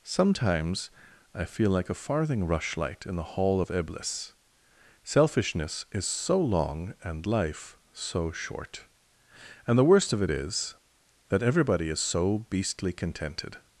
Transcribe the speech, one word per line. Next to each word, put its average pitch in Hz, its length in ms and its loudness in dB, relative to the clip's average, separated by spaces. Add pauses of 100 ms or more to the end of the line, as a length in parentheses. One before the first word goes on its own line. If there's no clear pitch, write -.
Sometimes 95 840 2 (440)
I 90 120 -4
feel 107 240 2
like 92 200 2
a 104 40 -2
farthing 139 540 0
rushlight 80 580 -2
in 95 100 -6
the 85 200 -6
Hall 95 260 4
of 87 80 0
Eblis. - 640 -6 (720)
Selfishness - 880 0
is 98 140 -4
so - 340 0
long 85 540 0 (100)
and 82 240 -6
life 98 520 -2 (140)
so 82 400 -4
short. - 540 -12 (800)
And 120 120 4
the 127 60 6
worst 190 280 6
of 104 100 0
it 85 100 0
is 73 440 -4 (540)
that 98 140 2
everybody 117 460 2
is 78 120 -2
so 101 500 0
beastly 95 420 -2
contented. - 640 -6 (240)